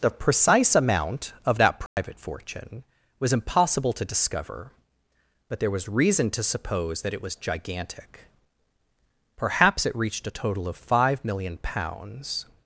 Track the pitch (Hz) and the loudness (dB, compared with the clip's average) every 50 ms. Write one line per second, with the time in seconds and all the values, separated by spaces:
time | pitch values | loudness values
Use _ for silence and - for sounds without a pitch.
0 | - 117 - - - - 135 - - - 185 247 254 - - 165 131 120 101 85 | 2 0 0 2 0 2 4 4 6 6 6 6 6 6 4 4 4 4 2 2
1 | 76 82 110 143 - - - - _ 127 117 110 113 95 - - - - _ - | 0 -2 -6 -8 -10 -12 -14 -4 _ 0 4 4 4 4 4 0 -14 -6 _ -6
2 | - - - - - - 71 - - - - - - - - 123 - _ _ _ | -6 -6 -12 -12 -10 -10 -10 -10 -10 -12 -12 -12 -12 -12 -16 -16 -16 _ _ _
3 | _ _ _ _ 135 123 131 120 - - - 180 180 170 - 147 127 123 113 - | _ _ _ _ 0 2 2 0 0 2 4 4 4 4 2 0 0 0 -2 -2
4 | 104 - - - - - - 80 76 - - - - 135 _ _ _ _ _ _ | -4 -2 -2 -2 -2 0 -2 -4 -6 -6 -12 -12 -14 -16 _ _ _ _ _ _
5 | _ _ _ _ _ _ _ _ _ _ 120 - 117 104 98 95 95 107 101 117 | _ _ _ _ _ _ _ _ _ _ -4 -2 0 0 0 -2 -4 0 2 4
6 | 151 202 196 - 131 107 - - 110 - - - - - - 90 85 82 82 - | 4 6 4 4 2 0 0 -2 -2 -2 -4 -4 -4 -4 -4 -2 -2 -4 -4 -4
7 | - 101 - - - 92 - _ - - 85 80 - - 90 90 85 - - - | -6 -6 -6 -6 -8 -10 -10 _ -6 -6 -6 -4 -6 -8 -6 -6 -6 -8 -10 -16
8 | - _ - - - _ _ _ _ _ _ _ _ _ _ _ _ _ _ _ | -16 _ -20 -20 -20 _ _ _ _ _ _ _ _ _ _ _ _ _ _ _
9 | _ _ _ _ _ _ _ - 117 113 - - - 104 - - - 110 - 117 | _ _ _ _ _ _ _ -4 -4 -2 4 6 4 4 4 2 -2 -2 0 0
10 | 113 110 - - - 104 - - - 110 98 98 87 90 85 - - - 120 120 | -2 -2 -2 -6 -8 -8 -8 -4 -4 -4 -4 -2 -4 -6 -8 -10 -2 2 4 4
11 | 127 135 139 131 - 113 98 98 95 90 85 - - - - 107 82 85 85 98 | 4 4 2 -2 -4 -4 -4 -4 -6 -8 -8 -8 -8 -6 -4 -4 -4 -4 -6 -10
12 | 98 101 104 131 139 - - - - - - _ _ | -12 -14 -14 -12 -10 -8 -8 -8 -8 -12 -20 _ _